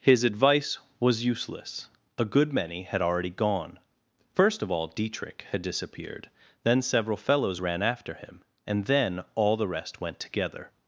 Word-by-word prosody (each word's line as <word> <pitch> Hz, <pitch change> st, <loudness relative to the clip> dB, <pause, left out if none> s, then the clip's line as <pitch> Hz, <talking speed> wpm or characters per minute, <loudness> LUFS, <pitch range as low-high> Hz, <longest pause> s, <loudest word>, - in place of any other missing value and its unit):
His 130 Hz, -3 st, +7 dB
advice 135 Hz, +6 st, +4 dB, 0.2 s
was 120 Hz, -2 st, +3 dB
useless. 120 Hz, -1 st, -4 dB, 0.3 s
A 120 Hz, -, +2 dB
good 145 Hz, +8 st, +3 dB
many 85 Hz, -7 st, -2 dB
had 95 Hz, 0 st, -1 dB
already 90 Hz, +1 st, 0 dB
gone. 95 Hz, -3 st, -1 dB, 0.6 s
First 210 Hz, +3 st, +4 dB
of -, -, -5 dB
all, 80 Hz, -1 st, -1 dB
Dietrich 110 Hz, +7 st, -6 dB
had -, -, -2 dB
disappeared; -, -, -7 dB, 0.3 s
then 120 Hz, +3 st, +5 dB
several 110 Hz, -4 st, +1 dB
fellows 135 Hz, -11 st, +1 dB
ran 90 Hz, +1 st, -2 dB
after 120 Hz, +2 st, -1 dB
him, -, -, -17 dB, 0.2 s
and 105 Hz, -1 st, -1 dB
then 115 Hz, -9 st, +2 dB
all 110 Hz, 0 st, +3 dB
the 110 Hz, -2 st, 0 dB
rest 90 Hz, -, -6 dB
went -, -, -7 dB
together. -, -, -4 dB
110 Hz, 160 wpm, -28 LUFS, 90-125 Hz, 0.6 s, His